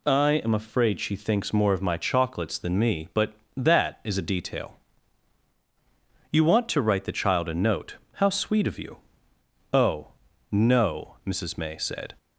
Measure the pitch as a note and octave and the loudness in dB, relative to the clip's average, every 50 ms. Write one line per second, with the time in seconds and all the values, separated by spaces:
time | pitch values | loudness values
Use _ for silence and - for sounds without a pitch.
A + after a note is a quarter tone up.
0 | _ D3 C3+ C#3 C#3+ D3 D3 D#3 - A2+ A2 G#2+ - - - C3 A#2+ A2+ G2+ - | _ 2 2 2 2 2 2 0 2 0 0 0 -2 -2 0 2 2 2 2 -2
1 | - - G2+ - - - G#2+ G2+ F#2+ - - G#2 G#2 G2+ G2 F#2 F#2+ F#2 E2+ E2+ | -4 -6 -6 -4 -2 0 0 0 0 0 0 2 2 2 2 0 0 -2 -2 -2
2 | - - - B2+ C3 B2 - - E2+ D#2+ - - - F2 F2+ G2 A2+ A#2+ F#2+ D#2 | -4 -2 0 0 0 0 -2 -6 -6 -6 -6 -6 -2 0 0 2 2 0 0 -2
3 | D#2+ - _ G#2 G#2+ - - _ _ _ _ C3+ B2 D#3 E3+ C#3+ F2 D2+ D2+ _ | -6 -4 _ -2 -2 -2 -4 _ _ _ _ -2 2 4 4 4 2 -2 -6 _
4 | _ A2 F#2+ F#2+ E2 F2 G2 F2+ F2 - - D#2+ - - - _ _ _ _ _ | _ -4 -4 -4 -2 -2 -4 -4 -4 -6 -8 -8 -10 -10 -14 _ _ _ _ _
5 | _ _ _ _ _ _ _ _ _ _ _ _ _ _ _ _ _ _ _ _ | _ _ _ _ _ _ _ _ _ _ _ _ _ _ _ _ _ _ _ _
6 | _ _ _ _ _ _ - D#3 D#3 D#3 F#3 A#3+ G#3+ - - D3+ A2+ G#2+ G2+ G2 | _ _ _ _ _ _ 0 2 4 4 4 4 2 2 -2 0 2 2 0 0
7 | - - F#2 - - G2+ F#2 F2 E2+ E2 D#2+ E2+ G2 A2+ G2 D#2 - - - - | -2 -4 -6 -2 0 2 2 2 0 -2 -2 0 2 2 0 0 -4 -12 -18 -18
8 | _ _ _ - G3 G3 - - - - G#3+ G#3+ F#3+ A2 - - - - - - | _ _ _ 0 0 0 0 -2 -4 -2 -2 0 0 -2 -4 -6 -12 -12 -14 -18
9 | _ _ _ _ _ _ _ _ _ _ _ _ _ _ - C3+ B2 G2 D#2+ D2+ | _ _ _ _ _ _ _ _ _ _ _ _ _ _ 2 2 2 2 0 -2
10 | D2+ - - _ _ _ _ _ _ _ G#2 G2+ A2 A#2+ B2 B2 A2 F2 D2+ D#2 | -8 -16 -20 _ _ _ _ _ _ _ 2 4 4 4 4 4 4 2 0 -4
11 | - - - - _ G2 F#2+ - F2+ E2+ - - E2 D#2 D#2 - - - - - | -10 -12 -18 -10 _ -6 -4 -4 -6 -8 -6 -8 -8 -8 -8 -8 -8 -8 -8 -10
12 | - - - _ _ _ _ | -10 -12 -14 _ _ _ _